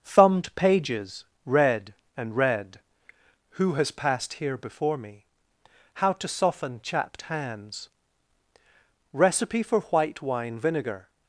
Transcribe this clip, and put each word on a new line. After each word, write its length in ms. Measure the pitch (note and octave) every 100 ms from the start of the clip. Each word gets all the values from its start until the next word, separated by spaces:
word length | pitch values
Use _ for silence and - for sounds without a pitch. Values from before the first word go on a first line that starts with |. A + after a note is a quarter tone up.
Thumbed 500 | - - G3 F#3+ -
pages: 680 | - F#3+ F#3+ C3+ A2+ G2 - - _
read 480 | - C#3+ C#3+ A2 G2 _ _ -
and 180 | A2+
read. 440 | A2 C3 A2 G2 - _ _ - _ _ _ _
Who 200 | - F#3
has 180 | D3 C#3+
passed 420 | - D3 B2 -
here 220 | - D3 B2+
before 420 | A2+ - D3+ D3
me? 260 | G#2+ G#2 _ _ _ _ _ _ _
How 200 | - G3
to 140 | F#3 F#3
soften 520 | - F#3 - C#3 A#2+
chapped 420 | - D#3+ - -
hands. 680 | - D#3 C3+ G#2+ G#2 - - _ _ _ _ _ _ _ _ _ _ _ _
Recipe 500 | C#3 F#3 - A#3+ A#3
for 200 | G#3+ A3
white 400 | - E3 D#3 -
wine 360 | C#3 B2 A#2 A#2
vinegar. 520 | D#3 D#3+ A#2 G2 _ _